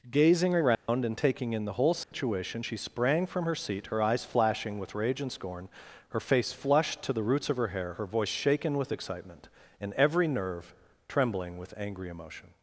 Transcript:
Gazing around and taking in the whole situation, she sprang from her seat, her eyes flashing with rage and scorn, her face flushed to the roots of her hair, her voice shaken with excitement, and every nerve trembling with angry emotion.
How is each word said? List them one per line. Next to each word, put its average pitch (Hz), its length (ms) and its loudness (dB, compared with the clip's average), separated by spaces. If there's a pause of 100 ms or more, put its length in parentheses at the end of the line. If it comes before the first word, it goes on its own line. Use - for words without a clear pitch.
Gazing 165 460 6
around 127 500 4
and 113 100 0
taking 127 380 0
in 110 120 -2
the 101 80 -4
whole 143 200 4
situation, 117 680 -4
she 113 160 -6
sprang 143 500 0
from 175 200 -4
her 165 80 -2
seat, 101 320 -6
her 110 140 -2
eyes 110 240 2
flashing 110 540 2
with 95 160 -8
rage 123 260 -2
and 131 120 -4
scorn, 90 360 -8 (420)
her 113 100 0
face - 320 2
flushed 147 500 2
to 135 100 -2
the 113 100 0
roots 127 260 0
of 131 80 0
her 117 120 0
hair, 90 260 -4
her 107 120 -6
voice 107 220 0
shaken 147 480 0
with 139 160 -2
excitement, 87 560 -10 (320)
and 101 140 -6
every 156 340 2
nerve 92 440 -4 (360)
trembling 95 500 0
with 90 180 -12
angry 98 320 -8
emotion. 82 400 -12 (140)